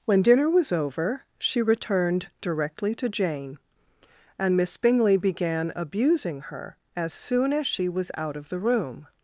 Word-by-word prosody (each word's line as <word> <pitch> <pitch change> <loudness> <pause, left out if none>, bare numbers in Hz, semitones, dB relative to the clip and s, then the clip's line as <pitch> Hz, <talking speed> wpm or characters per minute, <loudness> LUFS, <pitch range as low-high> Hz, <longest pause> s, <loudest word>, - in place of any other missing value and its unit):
When 195 -5 +4
dinner 250 +8 +6
was 345 - +3
over, 165 - -2
she 240 - +1
returned 195 -5 +1
directly 165 +5 -2
to 245 +1 -3
Jane, 150 -10 -3 0.8
and 190 -1 +2
Miss 180 0 +1
Bingley 235 -4 +5
began 170 -4 -1
abusing 180 - 0
her 150 - -11 0.2
as 165 -2 -3
soon 255 +2 0
as 295 -1 0
she 180 -6 0
was 180 0 -3
out 155 -2 -5
of 145 -1 -11
the 180 - -5
room. 185 - -1
185 Hz, 155 wpm, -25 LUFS, 165-235 Hz, 0.8 s, dinner